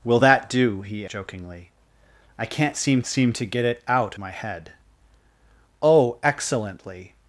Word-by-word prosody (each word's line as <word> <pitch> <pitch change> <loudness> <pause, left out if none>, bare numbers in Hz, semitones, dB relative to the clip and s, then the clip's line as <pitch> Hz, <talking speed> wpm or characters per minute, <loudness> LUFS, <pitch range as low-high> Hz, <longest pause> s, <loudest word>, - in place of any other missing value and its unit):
"Will 120 0 +3
that 135 0 +6
do?" 125 -6 +1
he 105 +1 -10
jokingly. 90 -3 -14 0.7
"I 115 - -5
can't 150 +5 -2
seem 135 -3 +1
seem 125 -3 +1
to 120 - -5
get 120 0 -3
it 120 0 -2
out 120 -5 0
my 95 -2 -11
head." 90 - -11 1.1
"Oh, 150 -6 +5
excellently! 100 -10 -4
120 Hz, 140 wpm, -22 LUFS, 95-125 Hz, 1.1 s, that